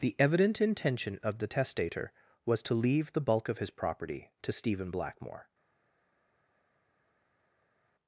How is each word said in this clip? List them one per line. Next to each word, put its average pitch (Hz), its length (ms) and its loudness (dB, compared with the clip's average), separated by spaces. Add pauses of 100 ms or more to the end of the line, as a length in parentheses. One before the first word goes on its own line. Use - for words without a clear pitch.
The 127 160 0
evident 175 440 4
intention 135 600 0
of 107 160 -2
the 110 80 -2
testator - 640 -2 (320)
was 117 200 2
to - 100 -2
leave 127 400 2
the 156 80 0
bulk 113 260 2
of 113 120 -4
his 101 100 -4
property 78 600 -6 (120)
to 117 100 -2
Stephen 95 380 -2
Blackmore. - 580 -8 (2500)